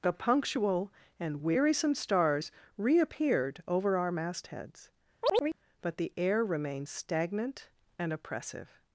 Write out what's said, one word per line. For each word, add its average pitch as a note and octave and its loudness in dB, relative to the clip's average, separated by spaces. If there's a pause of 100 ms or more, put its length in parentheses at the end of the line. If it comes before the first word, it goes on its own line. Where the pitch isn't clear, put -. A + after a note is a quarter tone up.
The F3+ 2
punctual G#3 2 (280)
and D3 -4
wearisome C#4+ 2
stars D#3+ 2 (260)
reappeared A#3+ 2
over F#3+ 0
our F3+ 0
mastheads, - -8 (880)
but E3+ -4
the E3+ -2
air G3+ 2
remained C#3+ -4
stagnant F#3+ -4 (300)
and E3+ -2
oppressive. - -8 (160)